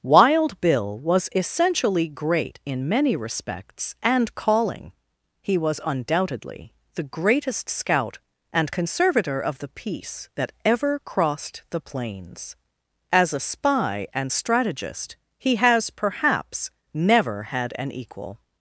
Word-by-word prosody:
Wild 280 - +7
Bill 115 - +2
was 170 +8 +1
essentially 190 - +2
great 155 +2 -2
in 135 0 -4
many 270 +8 +3
respects - - -6
and 235 -1 +2
calling. 220 +1 0 0.5
He 195 -3 +1
was 155 -2 -1
undoubtedly 160 +6 -3 0.2
the 170 - -3
greatest 220 - 0
scout - - 0 0.3
and 160 -2 +1
conservator 175 - +1
of 135 - -3
the 145 - -9
peace 210 - -9
that - - -3
ever 285 +6 +2
crossed 150 - -2
the 170 -2 -4
plains; 110 -12 -9 0.6
as 180 -4 +5
a 140 - -2
spy 120 - 0
and 135 0 -2
strategist 235 - -1 0.2
he 260 -2 +2
has, 235 -1 +5
perhaps, 210 +9 0 0.2
never 165 - +3
had 120 +2 -4
an 135 +2 -5
equal. 125 -3 -11
170 Hz, 125 wpm, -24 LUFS, -, 0.6 s, Wild